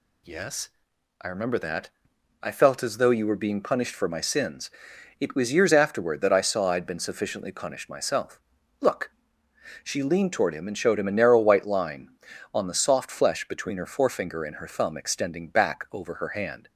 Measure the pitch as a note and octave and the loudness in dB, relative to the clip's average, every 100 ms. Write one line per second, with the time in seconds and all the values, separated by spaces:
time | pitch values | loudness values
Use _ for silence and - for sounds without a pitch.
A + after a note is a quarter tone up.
0 | _ _ - D#2 A2 - - _ _ _ | _ _ -16 -12 -10 -10 -12 _ _ _
1 | _ _ F2+ F#2 A#2 A2+ D#2 D#2+ - _ | _ _ -10 -6 -2 -2 -2 -6 -6 _
2 | _ _ _ _ A2 - C#3+ B2+ B2 G#2+ | _ _ _ _ -8 6 6 6 -4 4
3 | B2 A#2 G#2+ G2+ G#2 G2+ - B2+ A#2+ - | 4 4 2 0 0 -2 -2 -2 -2 -4
4 | F#2 E2 - D3+ G#2 C#2 - - - - | -4 -2 -2 -2 -4 -8 -16 -16 -20 -20
5 | - _ C#3 C#3 A#2+ D3+ F#3+ D3+ D3+ - | -20 _ -4 -2 2 4 6 6 4 -2
6 | E2+ D2 F#2+ F#2+ - A2+ F#2+ F2 F2 F2 | -4 -2 4 4 4 0 0 0 -2 -8
7 | - - G2+ G2+ F#2+ - F2 C2+ - C#2 | -8 -6 -6 -6 -12 -10 -12 -12 -14 -10
8 | - C3 - - _ _ _ _ C#4 - | -4 -4 -4 -16 _ _ _ _ -2 0
9 | - _ _ _ _ _ - - - C#3+ | -12 _ _ _ _ _ -20 -16 -8 -4
10 | C#3 F3+ F#3+ - F#2 D#2 F#2+ G2+ A#2+ G#2 | 0 2 2 0 -2 -2 -8 0 0 2
11 | G2 G#2 A#2+ A#2 G#2+ G2+ G#2 G2 E2 C#2+ | 0 4 6 6 6 4 2 -2 -2 -8
12 | - _ - - - - F#2 E2+ - C3 | -16 _ -20 -20 -6 -4 -2 -2 2 2
13 | - - A2+ E2+ - - - F#2+ E2+ - | 0 0 0 0 -8 -8 -6 -6 -6 0
14 | C3 - F2+ E2 D2+ - E2 - G#2 D2+ | 0 0 -6 -6 -8 -10 -10 -2 -2 -2
15 | - - F#2 E2+ D#2+ A2 F#2 C#2+ - G#2 | -6 -4 -4 -6 0 2 2 -2 -10 -12
16 | F2 - E2 G#2 F2+ B1 _ | -10 -8 -6 -6 -6 -10 _